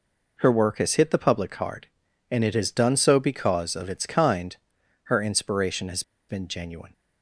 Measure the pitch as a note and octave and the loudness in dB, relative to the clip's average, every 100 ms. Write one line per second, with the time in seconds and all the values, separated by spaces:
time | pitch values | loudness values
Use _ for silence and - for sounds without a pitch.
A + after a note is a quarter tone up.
0 | _ _ _ _ C3+ A2+ G#2+ - F#2+ - | _ _ _ _ 4 4 2 2 0 2
1 | D#3 D#3 - G#2+ F2+ - F2+ - - _ | 2 2 2 0 -2 -6 -8 -8 -18 _
2 | _ _ _ B2 A2 A2+ F#2+ - A#2+ C#3 | _ _ _ -2 0 0 -2 2 2 4
3 | - C#3 C3+ - G#2+ F2+ E2+ E2 F2+ F2+ | 4 4 2 -2 0 0 -4 -8 -8 -8
4 | - - D3+ F#2 F2+ - _ _ _ _ | -4 2 2 0 -4 -14 _ _ _ _
5 | - A#2 G#2 G2+ - G2 F#2+ - F#2 F2+ | -2 -2 0 -4 -2 -2 -2 -4 -8 -8
6 | - _ _ G2+ F2+ F2 E2+ E2 - _ | -10 _ _ -10 -8 -10 -10 -12 -16 _
7 | _ _ | _ _